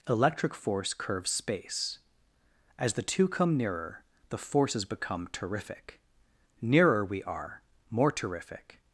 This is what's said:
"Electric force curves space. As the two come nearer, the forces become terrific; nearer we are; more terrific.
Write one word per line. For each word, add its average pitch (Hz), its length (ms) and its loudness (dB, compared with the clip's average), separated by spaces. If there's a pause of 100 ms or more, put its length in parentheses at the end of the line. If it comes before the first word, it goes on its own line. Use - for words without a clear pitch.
"Electric 135 440 2
force 98 400 -2
curves - 380 -4
space. - 680 -4 (760)
As 127 160 0
the 120 100 -2
two - 240 2
come 175 280 2
nearer, 92 480 -2 (260)
the - 80 -4
forces 131 480 0
become 87 460 -6
terrific; - 720 -8 (600)
nearer 120 440 6
we 95 180 -4
are; 80 400 -8 (260)
more 123 200 4
terrific. - 680 -8 (140)